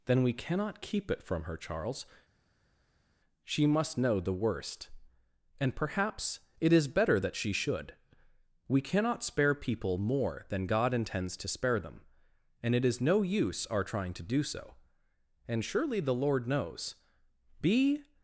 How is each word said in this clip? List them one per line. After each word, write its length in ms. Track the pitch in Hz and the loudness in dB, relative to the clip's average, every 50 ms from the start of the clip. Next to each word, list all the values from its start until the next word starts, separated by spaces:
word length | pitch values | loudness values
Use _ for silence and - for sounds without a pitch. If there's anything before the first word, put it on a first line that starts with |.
| _ | _
"Then 180 | - 123 127 127 | 2 4 4 4
we 100 | 123 120 | 2 0
cannot 480 | - - - 170 190 208 214 - - | -2 -4 -4 -2 -2 -2 -4 -6 -10
keep 300 | - - - 208 - - | -8 -2 -2 -2 0 -2
it 120 | 92 - - | -4 -4 -2
from 200 | - 92 82 80 | -4 -4 -4 -2
her, 140 | 85 80 | -6 -8
Charles: 480 | - - - 80 82 80 110 139 - - - - - _ _ _ _ _ _ _ _ _ _ _ _ _ _ _ _ _ _ _ _ _ _ _ _ _ | -8 -8 -8 -6 -6 -4 -6 -6 -8 -12 -16 -20 -20 _ _ _ _ _ _ _ _ _ _ _ _ _ _ _ _ _ _ _ _ _ _ _ _ _
she 220 | - - - 147 | -6 0 4 4
must 320 | 147 151 156 156 - - 120 | 4 4 4 2 0 -2 0
know 200 | 127 127 107 98 | 2 2 2 2
the 140 | 87 98 | 2 0
worst 560 | 95 92 107 110 90 71 - - - - - - - - - - _ _ _ _ _ _ _ _ _ - | -2 2 2 0 0 0 -6 -10 -12 -12 -14 -16 -16 -18 -18 -20 _ _ _ _ _ _ _ _ _ -2
And 160 | 139 131 - | -2 -2 0
perhaps 640 | - 156 143 - 202 196 220 - - - - - - _ _ _ - | -2 -4 -2 0 -2 -2 -2 -2 -6 -8 -8 -10 -10 _ _ _ -2
it 120 | 170 165 | 4 6
is 160 | 165 165 147 135 | 6 6 6 4
better 320 | - 185 220 220 135 98 | 2 2 4 4 4 2
that 160 | 95 90 - | 2 -2 -4
she 160 | - - 107 | -4 -4 -2
should. 440 | 95 - - 147 117 80 73 - - _ _ _ - _ - - - _ _ _ _ _ _ - | -2 -2 -2 -2 -2 -4 -6 -10 -18 _ _ _ -20 _ -20 -20 -20 _ _ _ _ _ _ 2
We 120 | 131 139 | 2 2
cannot 420 | - - - 196 220 240 233 - | 2 2 2 2 2 2 -2 -2
spare 320 | - - - - 143 143 143 | -6 -4 0 2 4 4 2
people 440 | - - - 113 - - 95 92 92 | 2 -2 -4 -4 -2 0 -2 0 0
more 480 | 101 107 131 139 120 90 73 - - - | 0 0 0 0 0 -2 -2 -6 -8 -4
than 180 | 101 92 95 | -4 -2 0
God 260 | 87 110 110 120 127 | 2 2 2 2 2
intends 440 | 123 120 110 - - 95 92 90 - | 2 0 -2 -2 -2 -4 -4 -4 -6
to 120 | - - - | -8 -8 -8
spare 300 | - - - 127 120 104 | -6 -2 0 0 0 0
them, 280 | 80 78 58 - - - _ _ _ _ _ _ _ _ _ _ | -2 -6 -14 -16 -20 -20 _ _ _ _ _ _ _ _ _ _
and 120 | - 117 120 | -2 0 2
it 100 | 123 131 | 4 4
is 160 | 127 113 - | 2 2 2
no 220 | 123 147 185 220 | 2 4 4 4
use 440 | 202 175 190 214 135 92 82 - - | 2 2 2 0 0 0 -2 -4 -6
our 180 | - 113 101 95 | -2 0 -2 0
trying 280 | - - 104 92 90 87 | 0 -2 -2 -2 -4 -6
to 80 | - | -8
do 200 | 87 87 120 147 143 | -6 -2 -2 0 0
so: 320 | - - - - - - - - _ _ _ _ _ _ _ _ _ _ _ _ - | -2 -6 -10 -12 -14 -20 -20 -20 _ _ _ _ _ _ _ _ _ _ _ _ -4
and 160 | 117 113 107 | -4 -4 -4
surely 340 | - - 214 320 294 240 202 | -2 -2 -2 0 0 -2 -2
the 140 | 156 135 123 | 0 0 0
Lord 320 | 123 139 147 139 131 117 | 2 2 2 0 0 0
knows 480 | 120 139 143 95 82 - - - - - _ _ _ _ _ _ _ _ _ _ _ - - | 0 -2 -2 -2 -4 -8 -10 -10 -12 -12 _ _ _ _ _ _ _ _ _ _ _ -12 0
be 440 | - 170 214 254 269 277 285 294 - _ _ _ | 2 2 4 4 4 2 2 0 -4 _ _ _